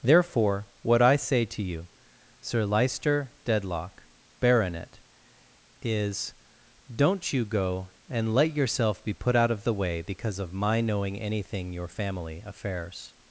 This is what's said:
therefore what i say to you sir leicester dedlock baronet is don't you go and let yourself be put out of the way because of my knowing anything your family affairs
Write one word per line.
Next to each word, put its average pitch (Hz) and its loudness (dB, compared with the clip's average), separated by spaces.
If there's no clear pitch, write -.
therefore 113 4
what 117 4
i 127 8
say 127 0
to - -8
you 85 -4
sir 113 -2
leicester 131 0
dedlock 92 -2
baronet 98 2
is 104 -2
don't 165 2
you 123 0
go 95 -2
and 113 -2
let 147 2
yourself 123 0
be 107 -4
put 123 0
out 117 4
of 104 -2
the 117 0
way 90 0
because 98 -6
of 90 -6
my 104 0
knowing 101 -2
anything 104 -4
your 87 -6
family 90 -6
affairs 90 -8